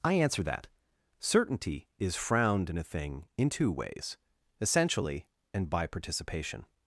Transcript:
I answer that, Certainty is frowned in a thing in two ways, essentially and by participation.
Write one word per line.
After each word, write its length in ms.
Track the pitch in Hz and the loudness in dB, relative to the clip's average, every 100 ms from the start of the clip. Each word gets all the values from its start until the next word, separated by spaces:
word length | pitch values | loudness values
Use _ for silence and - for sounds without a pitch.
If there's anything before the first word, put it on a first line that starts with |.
I 100 | 160 | 4
answer 280 | 185 147 - | 4 4 2
that, 240 | 76 - - _ _ _ _ _ | -2 -4 -8 _ _ _ _ _
Certainty 680 | - 214 240 127 - 71 - _ | 4 4 4 -2 -4 -6 -8 _
is 180 | 95 | -2
frowned 540 | - - 117 113 101 85 | -2 0 4 4 4 0
in 80 | 85 | -2
a 60 | |
thing 440 | 82 82 73 69 - - | -4 -6 -6 -8 -10 0
in 120 | 139 | 0
two 220 | - 135 | 2 0
ways, 460 | 69 - - - - _ _ _ _ | 0 -4 -8 -12 -12 _ _ _ _
essentially 640 | 107 170 170 - 78 71 - _ _ | 2 2 2 0 -2 -4 -8 _ _
and 160 | 101 85 | -4 0
by 200 | 85 80 | 0 -2
participation. 760 | 92 - - - 82 76 - - _ | -6 -6 -6 -6 -6 -6 -10 -14 _